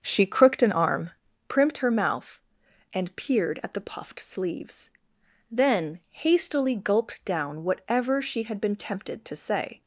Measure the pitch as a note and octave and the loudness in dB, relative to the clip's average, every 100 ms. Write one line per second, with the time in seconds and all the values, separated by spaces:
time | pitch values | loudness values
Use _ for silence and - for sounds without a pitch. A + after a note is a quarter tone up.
0 | - - F#3+ - C4 C4 A3 E3 E3 D3 | -2 2 2 8 6 8 2 4 2 0
1 | E3+ _ _ _ _ C#4 D4 D4 B3 A3+ | -6 _ _ _ _ 2 2 2 0 2
2 | E3 B2 - - _ _ _ _ _ F#3 | 0 -2 -8 -20 _ _ _ _ _ -6
3 | F3+ - - B3 E3 D#3+ - G3 - - | -6 -8 -2 0 0 -4 -6 -8 -8 -12
4 | - - - - F#3 - - - - _ | -12 -12 -8 -4 -4 -6 -10 -14 -16 _
5 | _ _ _ _ _ A3+ C4+ G#3 D#3 E3 | _ _ _ _ _ 2 2 2 0 -8
6 | _ - D#4+ E4+ - D4 C4 A3+ - G#3 | _ -4 2 4 4 0 0 -2 2 0
7 | A3+ - - E3+ D3 D3+ E3+ F#3 - B3 | 0 -10 -4 -2 -4 -4 -4 -4 -2 -2
8 | B3 C#4 C4+ - A3 G#3 G#3 G#3 - G3 | 0 -2 -2 -6 -4 -2 -2 -2 -4 -6
9 | - A3+ - D3+ - E3+ - - | -6 -10 -8 -10 -2 -2 -2 -10